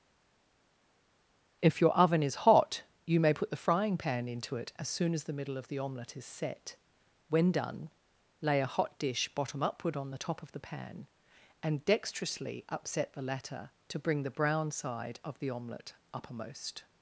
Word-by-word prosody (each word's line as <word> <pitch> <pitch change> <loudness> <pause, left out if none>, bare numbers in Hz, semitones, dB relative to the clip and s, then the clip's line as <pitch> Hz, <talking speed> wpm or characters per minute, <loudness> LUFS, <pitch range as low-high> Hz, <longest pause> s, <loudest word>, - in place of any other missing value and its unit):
If 165 -1 +5
your 160 - +8
oven 170 -3 +6
is 140 - 0
hot, 220 -1 +8 0.2
you 170 0 +4
may 155 -1 +6
put - - -3
the 150 - -4
frying 180 +5 +2
pan 120 -4 -2
into 120 -1 -5
it 120 - -7
as 155 - -5
soon 170 +3 +1
as 155 -3 -2
the 155 - -6
middle 140 -1 -5
of 125 -3 -9
the 140 - -5
omelette 135 -3 -7
is - - -11
set. - - -8 0.5
When 165 +3 +5
done, 160 0 -3 0.5
lay 145 -3 +3
a - - +1
hot - - -2
dish 130 -5 0
bottom 145 0 -3
upward 165 -1 -1
on 135 -1 -5
the 135 - -9
top 165 +4 -5
of 155 - -15
the - - -9
pan, 65 0 -11 0.5
and 155 -3 -1
dexterously 210 +6 0
upset - - -3
the 140 - -8
latter 135 -1 -6 0.2
to - - -5
bring 150 -1 0
the 140 - -4
brown 155 +2 +1
side 120 -4 -6
of 150 -6 -9
the 140 - -3
omelette 120 -1 -9 0.2
uppermost. - - -9
145 Hz, 180 wpm, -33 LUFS, 130-160 Hz, 0.5 s, your